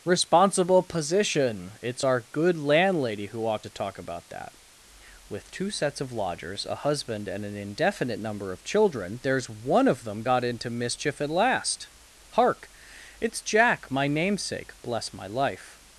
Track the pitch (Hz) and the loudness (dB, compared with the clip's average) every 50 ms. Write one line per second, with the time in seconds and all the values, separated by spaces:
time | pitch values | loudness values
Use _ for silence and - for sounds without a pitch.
0 | - 165 180 170 - - - 170 190 202 - 190 180 175 185 185 180 - - 165 | 4 4 4 4 4 6 8 8 8 6 4 2 4 6 6 6 6 4 -4 -4
1 | 151 139 170 202 208 - - 156 135 120 110 95 90 92 107 - - 120 127 - | -2 2 2 2 2 2 2 2 2 2 0 -4 -10 -12 -12 -8 -6 -6 -4 0
2 | - 131 127 123 117 - - 147 160 180 180 156 143 143 147 160 185 196 190 160 | 2 2 2 2 0 -4 -2 2 2 2 2 2 2 4 6 6 6 4 2 2
3 | 131 117 107 101 104 95 117 113 110 113 107 104 - 107 - - 107 98 - - | 0 -2 -2 -4 -6 -8 -6 -4 -2 0 -2 -2 -4 -10 -8 -6 -6 -6 -6 -10
4 | 90 92 85 87 - - - 50 - - - - - - - - - - - - | -10 -10 -10 -12 -12 -12 -12 -12 -12 -14 -16 -20 -20 -20 -20 -20 -20 -20 -20 -20
5 | - - - - - - 104 98 - - - - 185 202 202 - 156 143 - - | -20 -20 -20 -20 -14 -10 -10 -10 -10 -12 -10 -6 -6 -6 -4 -2 -2 -2 -2 -4
6 | 143 127 123 113 98 90 95 117 - 82 101 104 - - 104 - - 143 151 135 | -8 -6 -4 -4 -4 -4 -4 -6 -8 -10 -8 -8 -6 -6 -6 -4 -2 -2 -2 -2
7 | - - 113 104 104 95 90 101 104 101 104 104 101 101 104 127 151 196 202 - | -4 -6 -8 -6 -6 -6 -8 -8 -8 -8 -8 -8 -8 -10 -4 0 0 0 0 0
8 | 151 123 107 95 104 110 104 101 104 95 92 - - - - 208 220 202 147 113 | -4 -4 -4 -4 -6 -6 -6 -6 -6 -8 -8 -10 -8 -2 2 2 2 2 2 -2
9 | 90 87 107 120 - 139 135 131 123 - 110 107 113 131 170 233 269 208 156 - | -6 -6 -8 -4 -2 0 0 0 -2 -6 -12 -10 -2 2 4 4 4 4 2 0
10 | 113 110 101 110 113 131 127 123 123 123 120 117 - 123 120 120 123 120 - - | -4 -8 -8 -4 0 2 2 2 2 0 -4 -4 -6 -6 -4 -4 -4 -4 -4 -2
11 | - 151 135 - 147 143 160 175 220 262 226 120 - - - - - - - - | -2 -4 -2 -2 -4 -2 2 2 2 2 2 0 -2 -4 -6 -6 -8 -18 -18 -20
12 | - - - - - - - - 247 226 139 - - - - - - - - - | -20 -20 -20 -20 -20 0 4 4 4 4 4 0 -8 -20 -20 -20 -20 -20 -20 -20
13 | - - - - - 233 - - - - - 214 233 240 196 - - - 131 135 | -20 -20 -8 -4 -4 -4 -4 -6 -6 0 4 4 4 4 4 0 -4 -4 -2 0
14 | 139 143 147 156 170 196 208 - - - - - - - - - - 120 117 110 | 2 2 2 0 0 0 0 -2 -4 -6 -8 -8 -10 -14 -18 -12 -6 -4 -4 -4
15 | - - - 95 98 95 104 127 139 123 - - - - - - - - - | -4 -6 -10 -10 -10 -6 -2 0 0 0 -2 -6 -14 -20 -20 -20 -20 -20 -20